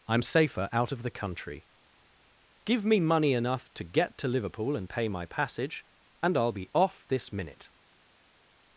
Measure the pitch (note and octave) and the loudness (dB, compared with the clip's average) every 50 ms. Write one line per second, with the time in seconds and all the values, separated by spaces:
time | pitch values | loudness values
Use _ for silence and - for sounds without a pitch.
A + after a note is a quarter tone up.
0 | _ - A2+ A#2 A#2+ - - D#3+ D#3+ D3 - - F#2+ - - A#2 A#2+ - C3+ A#2 | _ 2 0 2 2 4 4 4 4 4 2 -2 -4 0 0 0 0 0 -4 -6
1 | A#2 B2 - - - F#2+ F2 - - D2+ D2 - - _ _ _ _ _ _ _ | -6 -8 -6 -4 -6 -6 -6 -6 -10 -10 -12 -14 -16 _ _ _ _ _ _ _
2 | _ _ _ _ _ _ _ _ _ _ _ _ _ - A#3+ A#3 G3 A3 A3 G3+ | _ _ _ _ _ _ _ _ _ _ _ _ _ 0 0 2 4 4 4 4
3 | E3 D#3+ E3 D#3+ D#3 C#3+ C3 A#2+ A#2+ B2 B2+ B2+ - - _ - F2 E2 F2 C#3+ | 6 4 4 4 4 4 4 2 2 0 -2 -4 -6 -14 _ -10 -10 0 0 0
4 | F3 - - - - C3 A#2+ C3 G#2 F2+ - - A2 C3 D3 A#2 F#2+ F2 - A#2+ | 0 0 -4 -4 -4 -2 0 0 -2 -4 -4 -4 -2 -2 -2 -4 -6 -6 -4 -2
5 | A#2 G#2+ G2 F2+ F2 - - - D3 C3 - - B2 D#3+ - - - _ _ _ | -2 -2 -2 -4 -6 -6 -4 -4 -4 -2 -2 -6 -6 -6 -8 -12 -14 _ _ _
6 | _ _ _ _ - F3+ F3+ C#3 A#2 A#2 G2+ G2+ F#2 - - D#3+ F#3 F#3+ - - | _ _ _ _ 0 2 2 2 2 2 0 -4 -8 0 2 2 2 2 0 -12
7 | - - C3+ B2+ - - G#2 G2 F2+ D#2 C#2 - - - _ _ _ _ _ _ | -4 -2 -2 -2 -2 -4 -6 -6 -6 -6 -10 -16 -18 -20 _ _ _ _ _ _
8 | _ _ _ _ _ _ _ _ _ _ _ _ _ _ _ | _ _ _ _ _ _ _ _ _ _ _ _ _ _ _